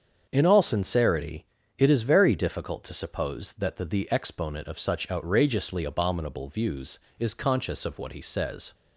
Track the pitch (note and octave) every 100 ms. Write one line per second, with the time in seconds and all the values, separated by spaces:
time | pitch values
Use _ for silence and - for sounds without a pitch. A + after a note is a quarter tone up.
0 | _ _ _ C3+ E3 G#3 - G#2+ F#2 B2
1 | A2+ E2 D2+ D#2 _ _ _ - C#3 C3+
2 | A2+ E3+ F#3 F2+ F2 - D#2+ E2 - F2
3 | D#2+ - D2 C2+ - - F#2+ - E2 G2
4 | F#2+ B2+ - - D#2 D2 D#2 E2+ - E2+
5 | - F2+ E2 G#2 D3 A2 - F2+ D2 D#2
6 | F2 F2 D#2 C#2+ C#2 G#2+ A2 C#2 C2 -
7 | _ _ A2+ - C#3 C3 - - - -
8 | - D2 - G2+ D2 G1+ - _ _